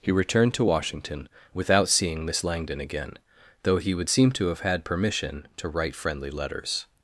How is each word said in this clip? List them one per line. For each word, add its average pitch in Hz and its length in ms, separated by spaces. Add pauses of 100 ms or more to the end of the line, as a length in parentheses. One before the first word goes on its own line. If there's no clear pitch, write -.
He 101 100
returned 113 440
to 123 100
Washington 80 640 (260)
without 95 360
seeing 80 340
Miss 80 200
Langdon 82 360
again, 71 340 (500)
though 92 140
he 92 180
would 87 160
seem 131 240
to 95 160
have 85 120
had 92 240
permission 87 640 (100)
to 87 120
write 80 260
friendly 71 360
letters. - 560 (160)